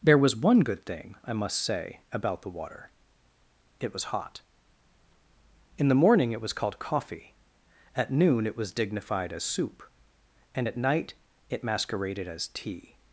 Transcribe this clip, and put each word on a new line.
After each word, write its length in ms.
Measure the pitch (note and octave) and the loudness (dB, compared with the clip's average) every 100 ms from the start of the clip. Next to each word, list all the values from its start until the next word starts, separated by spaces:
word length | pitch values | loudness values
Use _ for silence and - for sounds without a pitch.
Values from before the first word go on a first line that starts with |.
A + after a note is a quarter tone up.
There 140 | D#3 D3 | 8 6
was 180 | C#3 | 6
one 260 | A2+ D#3+ B3 | 4 4 6
good 240 | C3+ F#2 | 4 -2
thing, 300 | - E2 - - | -6 -10 -10 -14
I 80 | - | -6
must 260 | A2 G2+ - | -4 -4 -4
say, 420 | - F#2+ F2 - _ | -2 -4 -6 -14 _
about 300 | A2 G#2 F2+ | -4 -4 -4
the 80 | F#2+ | -8
water 420 | E2+ D2+ D2+ - _ _ _ _ _ _ _ _ _ | -10 -12 -12 -20 _ _ _ _ _ _ _ _ _
it 140 | B2 | -6
was 120 | F#2+ | -6
hot. 360 | - G#2 - - _ _ _ _ _ _ _ _ _ _ _ _ _ - | -4 -6 -6 -16 _ _ _ _ _ _ _ _ _ _ _ _ _ 0
In 100 | C#3+ | 4
the 80 | |
morning 360 | C3 F3 A3+ A#2+ | 6 6 6 4
it 100 | A2 | -2
was 120 | A2 | -6
called 260 | - G#2+ - | -4 -4 -4
"coffee," 560 | - D3 - E2 - _ _ _ _ _ _ | -4 -4 -4 -14 -16 _ _ _ _ _ _
at 160 | - A#2 | -4 0
noon 340 | C3+ F3 A#2+ | 4 4 4
it 100 | A2 | 0
was 160 | - G#2 | -4 -6
dignified 600 | A#2 G#2 G#2 - G2 F2+ | -2 -2 -4 -4 -4 -4
as 100 | E2 | -6
"soup," 400 | - - C#3+ - - _ _ _ _ _ _ | -4 -2 -4 -6 -20 _ _ _ _ _ _
and 160 | - A#2 | -4 -4
at 100 | B2 | -2
night 380 | B2+ D#3 G3 - _ _ _ | 0 0 -4 -14 _ _ _
it 140 | A#2+ | -6
masqueraded 640 | A#2 G#2+ - G#2 G2 G2 F2 | -2 -4 -2 -4 -4 -4 -8
as 220 | E2 - | -8 -10
"tea." 480 | - A2 F2+ - _ _ | -10 -10 -10 -14 _ _